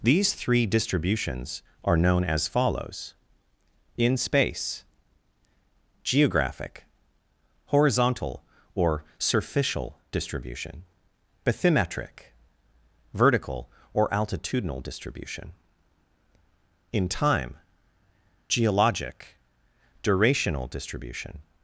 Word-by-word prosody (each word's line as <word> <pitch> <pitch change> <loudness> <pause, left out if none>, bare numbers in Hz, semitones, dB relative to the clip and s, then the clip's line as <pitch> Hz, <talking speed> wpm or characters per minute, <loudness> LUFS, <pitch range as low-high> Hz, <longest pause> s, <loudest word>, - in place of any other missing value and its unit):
These 185 - +5
three 120 -1 +2
distributions 95 - -1 0.2
are 85 - +3
known 90 +2 +4
as 80 -3 +1
follows: 125 +7 -2 0.8
In 120 +2 +3
space: - - +1 1.2
Geographic. 145 0 +1 0.8
Horizontal 125 - +2 0.3
or 80 -4 +1 0.2
surficial - - +1
distribution. 60 +8 -6 0.6
Bathymetric. - - 0 0.8
Vertical 60 -1 +2 0.2
or 105 0 +3
altitudinal 105 -10 -2
distribution. - - -10 1.4
In 90 -1 +1
time: 145 +10 +1 0.9
Geologic. 105 -4 +1 0.6
Durational 100 - +2
distribution. - - -9
100 Hz, 65 wpm, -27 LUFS, 80-125 Hz, 1.4 s, These